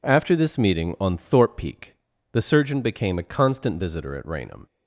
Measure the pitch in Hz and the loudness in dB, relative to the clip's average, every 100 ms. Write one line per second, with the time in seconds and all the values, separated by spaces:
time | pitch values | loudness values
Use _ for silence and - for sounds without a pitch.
0 | 131 139 - 170 156 - 104 82 85 - | 2 2 2 0 2 2 2 2 -2 -2
1 | 95 87 - 131 117 - 76 - - _ | -2 -2 2 4 4 0 -10 -12 -20 _
2 | _ _ _ 113 - 151 139 139 117 - | _ _ _ -4 2 2 2 -2 -4 -2
3 | 101 90 85 - 135 131 123 82 90 80 | -2 -2 -6 0 0 0 -4 -4 -4 -6
4 | 67 69 60 78 50 50 - _ | -8 -10 -8 -10 -10 -16 -20 _